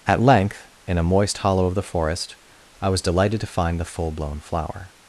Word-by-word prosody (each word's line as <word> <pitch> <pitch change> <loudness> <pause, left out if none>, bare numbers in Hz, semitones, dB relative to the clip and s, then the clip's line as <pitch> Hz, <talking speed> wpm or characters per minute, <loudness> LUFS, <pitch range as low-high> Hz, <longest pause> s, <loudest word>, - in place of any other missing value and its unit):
At 100 +1 +4
length, 115 -5 +4 0.2
in 90 - 0
a 85 - +1
moist 95 +4 +2
hollow 95 -2 +2
of 90 - 0
the 100 - -1
forest, 85 -2 -3 0.4
I 95 - -2
was 95 -2 +1
delighted 100 +4 +1
to - - -4
find 85 -5 -2
the 85 - -5
full 80 -3 -5
blown 75 -1 -7
flower. - - -7
95 Hz, 210 wpm, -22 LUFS, 85-100 Hz, 0.4 s, At